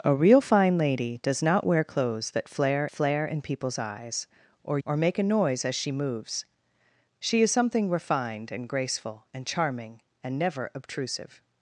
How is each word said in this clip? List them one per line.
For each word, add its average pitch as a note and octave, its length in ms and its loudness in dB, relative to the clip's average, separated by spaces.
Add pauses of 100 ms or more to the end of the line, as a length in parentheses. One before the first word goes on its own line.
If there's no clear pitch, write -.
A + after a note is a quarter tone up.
"A C#3+ 120 4
real G3+ 260 8
fine F#3+ 380 4
lady A#2+ 420 0
does C#3 220 0
not E3 220 2
wear E3+ 180 4
clothes A#2 480 -2
that - 180 -4
flare C#3+ 420 0
flare D3 360 0
in D3+ 160 -4
people's C3 340 -4
eyes, A2+ 500 -8 (360)
or D3 220 -2
or D3 120 -2
make E3 220 0
a G3+ 60 0
noise G3 400 2
as B2+ 120 -2
she - 160 -4
moves: C3+ 540 -6 (760)
she A3+ 220 2
is A3 100 4
something A#3+ 400 2
refined A#2+ 600 -2
and A#2+ 180 -6
graceful, B2 680 -4
and C3 120 -10
charming, A#2+ 540 -4 (240)
and C3 140 -4
never D3 360 -2
obtrusive." - 680 -10 (200)